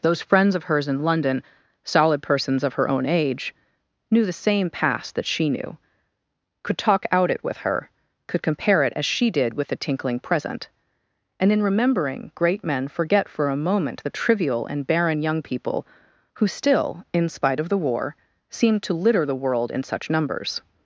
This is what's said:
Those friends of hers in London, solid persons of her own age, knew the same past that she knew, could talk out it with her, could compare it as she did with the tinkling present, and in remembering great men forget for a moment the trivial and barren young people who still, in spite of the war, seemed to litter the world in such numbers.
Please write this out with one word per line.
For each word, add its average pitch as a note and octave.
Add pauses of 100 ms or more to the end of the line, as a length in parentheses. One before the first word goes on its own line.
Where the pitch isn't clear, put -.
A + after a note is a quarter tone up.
Those E3
friends G3
of E3+
hers D3
in C#3
London, D3 (400)
solid D#3
persons C3+
of C#3
her -
own C3
age, D3 (540)
knew A3+
the F3+
same G3+
past -
that -
she -
knew, - (880)
could -
talk -
out F#3
it -
with -
her, - (380)
could -
compare E3
it C3
as D3
she -
did C3
with C#3
the C3+
tinkling C3
present, - (720)
and G3+
in G#3
remembering G3+
great E3+
men C3+
forget E3+
for C#3+
a C#3
moment D#3+
the D3
trivial D3
and C#3+
barren D#3+
young D#3
people - (500)
who G#3
still, F#3+ (100)
in E3+
spite C3+
of E3
the G3
war, C#3+ (340)
seemed A3
to -
litter F3+
the C#3
world B2+
in C3
such -
numbers. - (240)